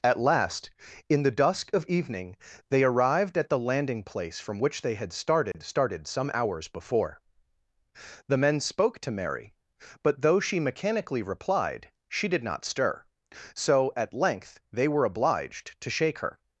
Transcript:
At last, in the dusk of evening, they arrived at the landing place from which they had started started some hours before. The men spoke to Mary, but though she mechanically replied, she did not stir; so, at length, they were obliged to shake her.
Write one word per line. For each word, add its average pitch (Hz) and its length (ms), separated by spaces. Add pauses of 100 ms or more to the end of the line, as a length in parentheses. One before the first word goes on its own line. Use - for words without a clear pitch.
At 123 140
last, 123 540 (380)
in 147 120
the 135 160
dusk 175 380
of 165 100
evening, 104 500 (360)
they 135 120
arrived 135 540
at 156 120
the 139 100
landing 127 440
place - 360
from 104 180
which 135 240
they 117 140
had 101 180
started 156 480
started 92 460
some 135 260
hours 101 340
before. 90 540 (1040)
The 135 100
men 143 240
spoke - 400
to 131 100
Mary, 73 420 (480)
but 143 200
though 165 180
she 196 200
mechanically 156 640
replied, 95 680 (180)
she - 180
did 170 140
not 101 240
stir; - 400 (480)
so, 135 420
at 113 160
length, 135 480 (140)
they 123 140
were 147 180
obliged 104 760
to 127 100
shake 160 260
her. - 220 (220)